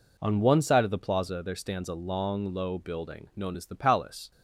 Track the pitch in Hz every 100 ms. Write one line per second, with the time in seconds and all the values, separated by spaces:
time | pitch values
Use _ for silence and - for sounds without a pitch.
0 | _ _ 107 104 117 151 - 131 110 98
1 | - 95 90 90 87 92 - 95 90 82
2 | 90 92 98 101 98 92 92 92 87 82
3 | 82 76 - - 95 87 - - 131 110
4 | - - - _